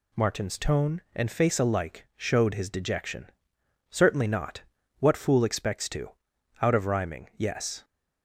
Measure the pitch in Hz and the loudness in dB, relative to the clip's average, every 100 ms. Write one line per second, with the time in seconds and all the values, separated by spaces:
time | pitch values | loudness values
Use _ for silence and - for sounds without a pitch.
0 | _ - 107 - 98 - - 147 147 165 | _ -2 0 0 -8 -2 2 2 0 -4
1 | _ - 117 - 165 - 123 104 82 - | _ -6 -4 2 2 2 0 0 -4 -12
2 | _ _ - 123 113 101 90 98 90 90 | _ _ 0 2 2 0 -6 -6 -4 -6
3 | - 58 - _ _ _ _ _ _ - | -6 -12 -14 _ _ _ _ _ _ 4
4 | 180 139 110 107 73 - _ _ _ _ | 4 4 -2 -2 -6 -14 _ _ _ _
5 | 143 151 - 131 113 - 110 101 - - | 2 2 2 4 2 -2 -4 -6 -8 -8
6 | 60 _ _ _ _ _ 113 117 98 98 | -10 _ _ _ _ _ 2 2 2 -2
7 | 90 67 62 _ 104 - - - _ _ | -2 -8 -16 _ -4 -4 -8 -10 _ _
8 | _ _ | _ _